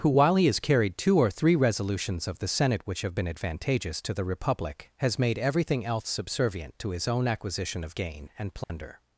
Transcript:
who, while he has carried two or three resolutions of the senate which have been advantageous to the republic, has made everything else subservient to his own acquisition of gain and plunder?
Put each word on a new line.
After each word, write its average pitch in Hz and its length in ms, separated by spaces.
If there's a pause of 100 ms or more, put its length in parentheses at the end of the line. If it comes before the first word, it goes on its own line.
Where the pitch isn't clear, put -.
who, 156 80
while 143 240
he 190 140
has 120 120
carried 113 380
two 190 220
or 117 100
three 160 260
resolutions 101 720
of 90 120
the 98 80
senate 127 380
which - 180
have 95 100
been 90 140
advantageous 87 720
to - 140
the 101 80
republic, 90 720
has 127 220
made 117 180
everything 135 480
else 117 240
subservient 90 720
to 110 100
his 87 180
own 123 200
acquisition 95 560
of 80 140
gain 80 340 (100)
and 104 160
plunder? - 460 (160)